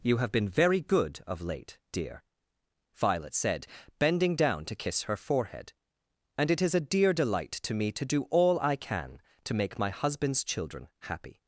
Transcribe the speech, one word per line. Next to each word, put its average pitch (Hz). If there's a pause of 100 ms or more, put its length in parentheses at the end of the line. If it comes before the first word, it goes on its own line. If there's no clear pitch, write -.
"You 120
have 120
been 104
very 180
good 135
of 90
late, 82 (140)
dear," 71 (720)
Violet 87
said, 87 (320)
bending 170
down 117
to -
kiss -
her 104
forehead, - (640)
"and 151
it 165
is 180
a 160
dear 190
delight 110 (120)
to -
me 107
to -
do 143
all 175
I 143
can 67 (220)
to -
make 107
my 101
husband's 143
children 71 (140)
happy." - (100)